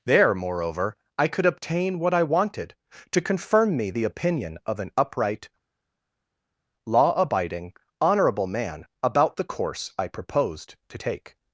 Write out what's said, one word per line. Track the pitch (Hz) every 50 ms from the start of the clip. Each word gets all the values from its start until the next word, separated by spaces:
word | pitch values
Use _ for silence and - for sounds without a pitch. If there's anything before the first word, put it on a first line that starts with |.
| _
There, | 123 135 190 196 123 101
moreover, | 92 92 90 90 87 85 85 78 85 92 107 - _ _ _ _ -
I | 151
could | 156 - - 180
obtain | 180 143 - - - 160 175 180 190 185 170
what | 165 180
I | 175 175 170
wanted | 147 151 175 202 208 - - 82 - - _ _ _ - - - _
to | - 180
confirm | 170 - 196 170 - - - 214 226 220 175
me | 123 107 95
the | 90 117 110
opinion | 104 - - - 175 175 143 95 80 80 - _
of | - 110 101
an | 98 82 _
upright, | - 143 - - 131 113 104 107 - - - _ _ _ _ _ _ _ _ _ _ _ _ _ _ _ _ _ _ _ _ _ _ _ _ _ _ _
law | 113 110 120 139 165
abiding, | - - 185 143 110 95 90 85 87 85 87 90 _ - _ _ _ _
honorable | 156 175 202 208 185 135 104 107 98 92
man | 95 117 117 87 78 76 - _ _ _
about | - 123 104 143 151 - -
the | - 175
course | - - - 95 80 71 - - - _ -
I | 95 90
proposed | - - 87 - - 143 135 98 78 78 - - - _ _ _
to | -
take. | 107 - 123 98 - _ - _ _ _ _